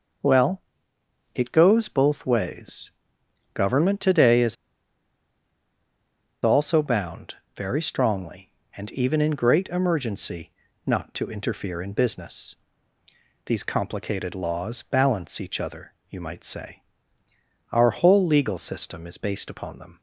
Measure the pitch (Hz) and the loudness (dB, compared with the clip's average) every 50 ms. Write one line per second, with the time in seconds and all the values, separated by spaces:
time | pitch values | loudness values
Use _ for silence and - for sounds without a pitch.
0 | _ _ _ _ - 143 131 131 127 156 190 - _ _ _ _ _ _ _ _ | _ _ _ _ 2 4 4 6 4 2 -2 -6 _ _ _ _ _ _ _ _
1 | _ _ _ _ _ _ _ - 123 - - 160 170 190 220 226 220 - _ 139 | _ _ _ _ _ _ _ -4 -4 2 4 6 6 8 6 4 0 0 _ 4
2 | 135 147 147 - - 135 123 110 92 85 - - 98 - - - - - _ _ | 4 4 2 0 0 0 2 2 2 -2 -6 -12 -12 -10 -10 -10 -10 -12 _ _
3 | _ _ _ _ _ _ _ _ _ _ _ - 98 98 117 143 165 190 202 196 | _ _ _ _ _ _ _ _ _ _ _ 0 0 2 2 2 2 2 0 0
4 | - 190 180 170 139 117 120 120 120 117 - _ _ _ _ _ _ _ _ _ | 0 2 4 6 6 6 6 4 2 0 -2 _ _ _ _ _ _ _ _ _
5 | _ _ _ _ _ _ _ _ _ _ _ _ _ _ _ _ _ _ _ _ | _ _ _ _ _ _ _ _ _ _ _ _ _ _ _ _ _ _ _ _
6 | _ _ _ _ _ _ _ _ - 113 117 139 151 - - 156 147 143 123 104 | _ _ _ _ _ _ _ _ 2 4 4 2 2 2 0 0 2 2 -2 -2
7 | 92 85 85 87 90 - - - _ _ _ - 98 95 107 127 - - - - | -2 -4 -10 -12 -14 -18 -20 -20 _ _ _ -8 -6 -4 -2 -2 -2 -2 0 0
8 | 131 113 104 95 90 78 85 95 - _ _ _ _ _ - - 104 104 - 135 | 2 2 0 -2 -6 -10 -14 -18 -20 _ _ _ _ _ -12 -10 -10 -8 -4 -2
9 | 123 131 151 151 151 156 156 - 120 120 135 175 190 - 175 180 185 180 170 147 | 0 0 2 2 0 0 0 2 2 2 4 2 0 -4 -4 -2 0 0 0 0
10 | 123 117 101 - - - 92 85 82 _ _ _ _ _ _ _ _ - 120 95 | -2 -4 -4 -4 -4 -6 -6 -8 -10 _ _ _ _ _ _ _ _ -2 -2 -2
11 | - - _ - 120 - 107 104 - 123 107 - - 95 87 85 92 98 104 - | -2 -8 _ -6 -6 -4 -4 -4 -4 -4 -4 -2 -6 -6 -4 -6 -6 -4 0 0
12 | 127 117 - - 87 - - - - - - _ _ _ _ _ _ _ _ _ | 0 0 0 -6 -8 -8 -6 -6 -6 -6 -8 _ _ _ _ _ _ _ _ _
13 | _ - _ _ _ _ _ _ _ - - 104 - - - 113 101 - - 101 | _ -20 _ _ _ _ _ _ _ -4 -2 -2 -2 -2 -2 -2 -2 -2 -6 -8
14 | - - 104 95 95 90 90 95 90 85 85 87 92 107 120 - - _ - 131 | -4 -4 -4 -4 -4 -6 -6 -4 -4 -2 -2 -2 -4 -4 -6 -8 -6 _ 2 2
15 | 135 139 117 95 87 - - - 95 87 - - 87 80 82 80 82 - _ _ | 2 2 0 -2 -4 -6 -6 -8 -6 -6 -4 -4 -4 -6 -8 -12 -16 -18 _ _
16 | _ _ - 92 87 80 87 - - - - 95 - - - _ _ _ _ _ | _ _ -10 -8 -8 -8 -10 -8 -6 -4 -4 -4 -6 -12 -16 _ _ _ _ _
17 | _ _ _ _ _ _ _ _ _ _ _ _ _ _ - 117 120 117 - - | _ _ _ _ _ _ _ _ _ _ _ _ _ _ 2 4 4 4 4 4
18 | - 175 196 202 190 165 151 147 135 113 95 87 - - - - - - - 85 | 6 6 6 6 4 4 2 2 2 0 -4 -2 -4 -4 -4 -4 -6 -8 -8 -12
19 | 85 85 87 - - 101 101 - - - - - - 85 82 - 80 85 90 _ | -10 -12 -10 -6 -4 -4 -4 -4 -6 -8 -8 -10 -10 -12 -12 -14 -18 -18 -18 _